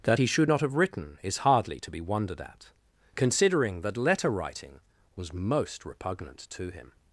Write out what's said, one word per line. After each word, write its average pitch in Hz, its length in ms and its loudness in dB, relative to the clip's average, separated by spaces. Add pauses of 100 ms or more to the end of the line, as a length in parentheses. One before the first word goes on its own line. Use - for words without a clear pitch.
That 117 160 4
he 127 100 4
should 151 260 4
not 151 120 4
have 139 140 -2
written 90 480 -2
is - 240 -2
hardly 110 340 4
to - 100 -12
be 82 100 -8
wondered 92 400 -2
at, - 300 -14 (440)
considering 127 680 2
that 104 160 -4
letter 156 320 2
writing 71 500 -6 (340)
was 85 180 -10
most 98 540 -2
repugnant 78 640 -10
to 90 200 -8
him. 67 240 -16 (180)